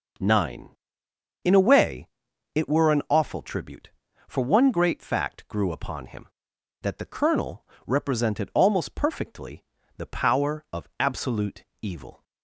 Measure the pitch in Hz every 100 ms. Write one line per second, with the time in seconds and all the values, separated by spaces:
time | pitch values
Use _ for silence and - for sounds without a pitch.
0 | _ _ 95 110 78 57 53 _ _ _
1 | _ _ _ _ 175 196 190 269 87 64
2 | - _ _ _ _ 151 - 151 160 151
3 | - 156 151 82 - 92 73 71 - _
4 | _ _ _ - 123 202 269 180 175 -
5 | - 110 71 - - 104 95 80 - 76
6 | 64 57 - _ _ _ _ _ 101 -
7 | - - 302 311 67 92 _ - - 139
8 | 143 117 113 104 98 127 190 196 - -
9 | 311 - - - 65 73 _ _ _ -
10 | - - 123 131 143 151 _ - - _
11 | 135 127 135 110 104 - _ _ 107 82
12 | 64 - _ _